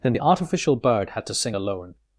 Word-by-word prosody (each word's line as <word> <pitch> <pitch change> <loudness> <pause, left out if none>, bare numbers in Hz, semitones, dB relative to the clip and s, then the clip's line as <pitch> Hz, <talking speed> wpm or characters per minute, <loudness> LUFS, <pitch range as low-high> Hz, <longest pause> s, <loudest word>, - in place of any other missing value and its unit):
Then 130 -2 +1
the 120 - -1
artificial 180 -4 +2
bird 115 -6 +1
had - - -7
to - - -8
sing 115 -5 0
alone. 95 -3 -6
120 Hz, 220 wpm, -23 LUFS, 100-165 Hz, -, artificial